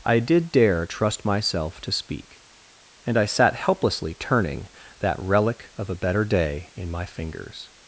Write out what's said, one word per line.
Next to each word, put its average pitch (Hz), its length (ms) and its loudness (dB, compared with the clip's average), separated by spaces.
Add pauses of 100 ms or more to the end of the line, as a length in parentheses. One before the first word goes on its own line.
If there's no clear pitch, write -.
I 113 160 2
did 165 320 2
dare 95 360 4
trust - 380 -2
myself 98 560 -2
to - 100 -8
speak, - 500 -8 (640)
and 117 120 0
I 107 80 4
sat - 300 2
helplessly - 580 -2
turning 87 560 -2 (300)
that 92 200 -2
relic 104 580 0
of 98 120 -6
a 95 60 -4
better 95 280 0
day 85 520 0
in 90 140 -8
my 87 160 -6
fingers. - 640 -12 (160)